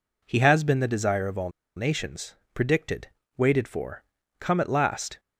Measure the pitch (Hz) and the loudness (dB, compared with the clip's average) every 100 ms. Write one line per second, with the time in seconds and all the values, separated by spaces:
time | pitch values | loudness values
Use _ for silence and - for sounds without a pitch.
0 | _ _ _ 117 135 156 151 135 127 113 | _ _ _ 4 6 4 2 0 0 0
1 | 104 101 98 95 90 - _ - 127 156 | 0 0 -2 -4 -8 -10 _ -6 -4 -2
2 | - 85 - _ _ - 127 156 - 85 | -6 -10 -16 _ _ -4 0 0 -2 -8
3 | - _ _ - 127 135 107 - 64 - | -10 _ _ 0 2 2 -2 -8 -8 -12
4 | _ _ _ _ - 180 - 139 135 - | _ _ _ _ -2 0 0 0 0 -2
5 | - - _ | -10 -12 _